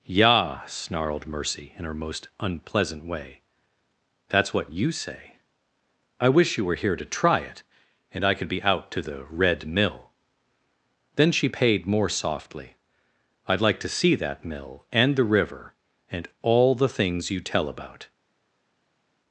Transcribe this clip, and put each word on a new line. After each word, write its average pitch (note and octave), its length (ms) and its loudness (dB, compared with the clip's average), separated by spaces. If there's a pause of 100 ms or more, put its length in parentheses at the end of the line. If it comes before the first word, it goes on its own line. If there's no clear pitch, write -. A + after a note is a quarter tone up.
"Yah!" G2+ 600 4
snarled D#2 600 -6
Mercy, D2 500 -8
in F2 80 -8
her D#2+ 80 -6
most D#2 340 -8 (120)
unpleasant E2 640 -4
way. D2 360 -10 (880)
"That's G2 240 2
what F2 180 -2
you G#2+ 200 -2
say. - 460 -12 (840)
I B2 80 2
wish D3+ 300 4
you G#2+ 80 -2
were F2 100 0
here F2+ 200 0
to D2 100 -10
try E3 340 2
it, C2+ 220 -12 (500)
and F#2 140 -2
I G2 80 4
could F#2+ 140 -4
be F#2 160 -6
out F#2+ 280 0
to F#2 120 -4
the C#2+ 220 -10
Red E2 420 0
Mill." F2+ 440 -2 (1040)
Then D#3 140 4
she - 180 0
paid G#2+ 380 2
more G2+ 240 2
softly: D2 680 -6 (680)
"I'd F#2+ 140 0
like G#2+ 200 2
to F2 80 -6
see F3 260 2
that D2 300 -4
mill C#2 480 -10
and B2+ 240 4
the C3 80 4
river G2 500 0 (340)
and F2 200 -8 (140)
all B2 320 6
the B2+ 140 2
things F2 420 -2
you F#2 100 -2
tell E2+ 260 0
about." - 400 -12 (1200)